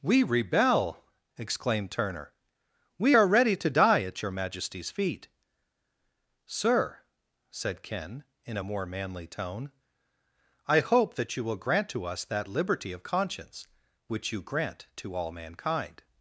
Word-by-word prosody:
"We 240 - +6
rebel!" 120 - +3 0.3
exclaimed 105 -6 -2
Turner; 85 -8 -4 0.6
"we 255 +8 +6
are 220 -4 +9
ready 215 0 +6
to 160 - 0
die 150 -6 +6
at 95 +2 -7
your 105 - -2
Majesty's 95 -1 -5
feet." 195 -5 -3 1.2
"Sir," - - +1 0.5
said - - -5
Ken, 135 +5 -8 0.2
in 115 -3 -7
a 100 - -3
more 100 0 -4
manly 90 -2 -7
tone, 105 - -8 1.0
"I 155 +2 +6
hope 235 +3 +3
that 120 -3 -3
you 125 - -3
will 110 -2 -3
grant 200 - +1
to - - -5
us 90 0 -4
that 105 -2 -3
liberty 100 - -1
of 90 0 -11
conscience 185 +1 -3 0.4
which - - -4
you - - -5
grant - - -4
to 95 - -9
all 85 -2 -3
mankind." 85 0 -5
105 Hz, 145 wpm, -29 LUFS, -, 1.2 s, are